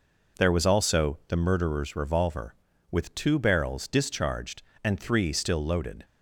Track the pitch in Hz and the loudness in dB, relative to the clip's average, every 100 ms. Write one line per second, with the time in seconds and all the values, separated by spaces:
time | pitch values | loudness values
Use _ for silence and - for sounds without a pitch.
0 | _ _ _ - 92 85 90 101 - 85 | _ _ _ 0 2 4 4 2 4 2
1 | 76 73 _ 85 85 92 85 73 69 76 | 2 -2 _ 0 2 2 0 -2 -4 -6
2 | 73 82 87 - 57 _ _ _ _ 85 | -2 0 0 -4 -12 _ _ _ _ -4
3 | - - 147 151 117 90 65 65 - - | -2 -4 0 2 2 2 0 -6 0 0
4 | 139 - 76 60 60 - _ _ 110 95 | 0 -2 -2 -2 -8 -14 _ _ -2 -2
5 | - 117 85 73 - 82 76 87 65 50 | 0 2 2 -2 0 -2 0 -2 -2 -12
6 | - _ | -20 _